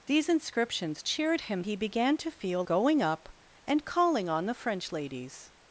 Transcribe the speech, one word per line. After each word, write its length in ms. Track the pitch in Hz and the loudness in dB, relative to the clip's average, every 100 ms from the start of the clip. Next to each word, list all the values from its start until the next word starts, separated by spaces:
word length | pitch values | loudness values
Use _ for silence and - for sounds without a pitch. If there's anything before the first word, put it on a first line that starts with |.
| - | 2
These 220 | 302 302 | 2 4
inscriptions 720 | 330 - - 233 - 165 151 | 2 2 -2 -2 -2 -4 -4
cheered 380 | - - 311 330 | -4 -2 0 0
him 220 | - 190 | -2 -4
he 140 | 185 202 | -2 -4
began 400 | 214 226 247 311 | -2 0 2 2
to 140 | 320 | -2
feel 320 | - 190 180 180 | -6 -2 -2 2
going 360 | 170 262 311 | 2 4 4
up 280 | 165 156 - - - - - | 2 0 -6 -20 -20 -16 0
and 180 | 302 - | 0 0
calling 420 | 349 349 277 180 | 2 4 4 0
on 200 | 160 190 | 0 -2
the 80 | 240 | -4
French 360 | 240 190 - | -4 -4 -4
ladies. 600 | 160 143 131 127 - - - - | -6 -6 -8 -10 -14 -20 -20 -20